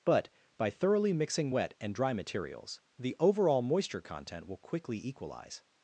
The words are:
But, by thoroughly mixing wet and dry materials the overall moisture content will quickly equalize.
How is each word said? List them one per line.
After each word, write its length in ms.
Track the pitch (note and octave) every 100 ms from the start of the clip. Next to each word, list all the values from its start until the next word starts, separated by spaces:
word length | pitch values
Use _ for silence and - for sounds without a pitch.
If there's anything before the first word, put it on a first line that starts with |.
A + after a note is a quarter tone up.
But, 240 | - C3 - _ _ _
by 120 | G#2+
thoroughly 440 | - F#3 G#3+ G#3
mixing 380 | E3 D3+ - C#3+
wet 240 | B2+ - -
and 140 | G#2+
dry 180 | G#2 C3
materials 680 | A2 F2 G#2+ D2 B1 - - _ -
the 180 | B2+ -
overall 440 | F3 G3+ F3+ C3+
moisture 400 | B2 F3 - F#2+
content 440 | - D2+ C#2 E2+ E2+
will 120 | F#2
quickly 400 | - E3+ - G#2+
equalize. 640 | A#2+ C#3 D#2+ A#1+ - - _ _